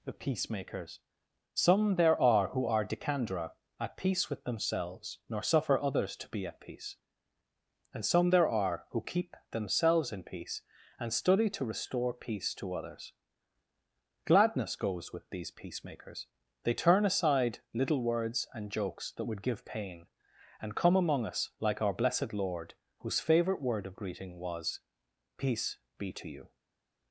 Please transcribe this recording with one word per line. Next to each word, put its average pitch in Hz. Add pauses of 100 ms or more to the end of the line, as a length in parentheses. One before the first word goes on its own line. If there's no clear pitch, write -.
The 117
'peacemakers." 101 (540)
Some 202
there 165
are 113
who 131
are 110
decandra 104 (280)
at -
peace -
with -
themselves 95 (100)
nor 113
suffer 147
others 135
to -
be 98
at 82
peace. - (960)
And 110
some 175
there 175
are 98
who -
keep - (160)
themselves 147
in 95
peace - (360)
and 117
study 196
to -
restore 123
peace -
to 92
others." - (1120)
Gladness 180
goes 90
with -
these 90
peacemakers; - (380)
they 120
turn 190
aside 139 (120)
little 131
words 117
and 104
jokes 101
that -
would 107
give 123
pain, 90 (540)
and 107
come 175
among 160
us -
like 107
our 104
Blessed 117
Lord 92 (240)
whose -
favourite 170
word 113
of 95
greeting 92
was:" 85 (580)
Peace - (180)
be 98
to -
you." 69 (600)